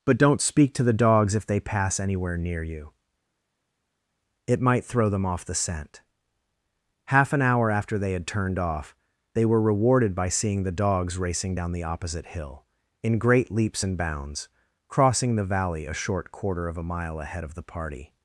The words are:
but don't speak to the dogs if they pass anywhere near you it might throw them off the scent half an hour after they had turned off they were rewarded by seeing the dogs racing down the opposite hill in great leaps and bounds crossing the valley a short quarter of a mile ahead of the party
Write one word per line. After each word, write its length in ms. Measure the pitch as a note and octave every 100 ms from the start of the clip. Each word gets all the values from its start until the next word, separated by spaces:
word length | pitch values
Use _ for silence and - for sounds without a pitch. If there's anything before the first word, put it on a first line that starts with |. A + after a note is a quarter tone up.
but 140 | - B2
don't 240 | C#3+ C3
speak 320 | - - C#3
to 80 | -
the 100 | A#2+
dogs 420 | G#2+ A#2 A2 G#2
if 100 | G#2+
they 140 | - G#2
pass 400 | - G#2+ F#2+ -
anywhere 380 | G2 F#2+ F2+ E2+
near 260 | E2+ E2
you 300 | D#2+ D#2 D2+ _ _ _ _ _ _ _ _ _ _ _ _ _ _ _
it 140 | - A#2+
might 240 | B2+ B2
throw 260 | - B2 G#2+
them 160 | G2
off 200 | F#2+ F2
the 100 | -
scent 460 | F2+ - D#2+ C#2+ - _ _ _ _ _ _ _ _ _ _
half 260 | - C3+ C#3
an 100 | D3
hour 300 | B2+ B2 A2
after 260 | G#2 - G#2+
they 140 | G2
had 160 | F#2 E2
turned 320 | G#2+ F#2+ F#2
off 340 | F2 D2+ - _ _ _ _
they 120 | A2+
were 160 | A2+ A2+
rewarded 540 | A2 G#2 A#2 C3 A2
by 120 | F#2 F#2
seeing 360 | - A2 G2
the 80 | F#2+
dogs 460 | F2+ G2+ F#2 F2+ F2+
racing 380 | F2+ E2+ F#2+
down 200 | F2+ F2
the 100 | F2
opposite 460 | E2 E2 F2 D#2+ -
hill 360 | E2+ D2 C2+ _ _ _ _
in 160 | A2+ A2+
great 340 | A#2+ B2+ A2+
leaps 320 | G#2+ A2 -
and 140 | F#2+ F2
bounds 500 | E2+ D2+ C#2+ D2 - _ _ _ _
crossing 480 | - C3 A2+ B2
the 100 | A2+
valley 420 | F#2+ F#2+ F#2 D#2+ C#2+
a 80 |
short 360 | - - F2+ -
quarter 380 | - G2+ F2 E2+
of 80 | E2+
a 80 |
mile 340 | E2+ E2+ E2+ D#2+
ahead 260 | D2+ F#2
of 120 | D#2+
the 80 | E2
party 500 | - F2 D#2+ C2 - _